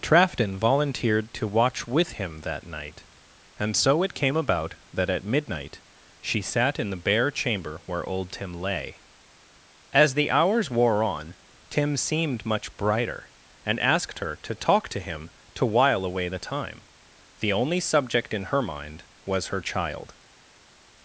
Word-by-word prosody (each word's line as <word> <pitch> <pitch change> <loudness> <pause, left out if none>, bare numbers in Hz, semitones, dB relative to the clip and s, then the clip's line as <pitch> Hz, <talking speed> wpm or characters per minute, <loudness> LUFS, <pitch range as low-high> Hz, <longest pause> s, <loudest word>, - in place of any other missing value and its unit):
Trafton 155 - +4
volunteered 115 -2 +2
to 110 - -3
watch 115 +5 +1
with 160 +8 +2
him 80 -6 -7
that 80 -1 -6
night, 75 -3 -11 0.5
and 105 0 -1
so 135 - +5
it 190 0 -1
came 140 0 +1
about 85 - 0 0.2
that 95 0 0
at 90 - -2
midnight 105 - -3 0.4
she 110 - -1
sat 120 +8 +1
in 105 - -2
the 95 - -5
bare 105 +9 +3
chamber 95 - -3
where 90 -1 -5
old 95 0 -4
Tim 95 -3 -8
lay. 95 +2 -5 0.9
As 145 -1 +7
the 150 0 +2
hours 195 - +3
wore 120 -3 +4
on 85 -5 -4 0.3
Tim 145 0 +1
seemed 155 -5 0
much 110 -1 -3
brighter, 105 +3 -1 0.3
and - - 0
asked - - +2
her - - -5
to - - -6
talk - - +3
to - - -4
him 80 0 -9 0.2
to - - +1
while 120 -2 +4
away 90 -1 -2
the 95 +1 -6
time. - - -6 0.6
The 105 -2 +1
only 150 - +1
subject 130 -8 +1
in 100 -3 -3
her 140 +5 +1
mind 75 -3 -9 0.2
was - - -1
her - - -3
child. - - -4
110 Hz, 160 wpm, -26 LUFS, 90-140 Hz, 0.9 s, As